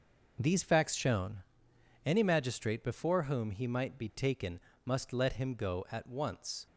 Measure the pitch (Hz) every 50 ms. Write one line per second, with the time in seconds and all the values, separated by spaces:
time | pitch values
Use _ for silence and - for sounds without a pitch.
0 | _ _ _ _ - _ _ - 113 151 190 180 - - 170 160 156 - - -
1 | - 139 117 98 90 101 104 98 - _ _ _ - _ _ - - - - _
2 | - 139 170 226 220 185 165 156 123 127 113 - - 113 110 113 - 127 110 -
3 | - 160 180 185 151 135 143 123 113 107 98 98 127 120 120 127 135 110 127 135
4 | 120 104 _ - 135 135 127 _ - - 87 90 - - _ _ _ - 131 131
5 | - - - 123 127 131 - - 131 131 127 107 104 95 90 90 - - - 113
6 | - - 120 135 151 117 87 - - - - - - _ _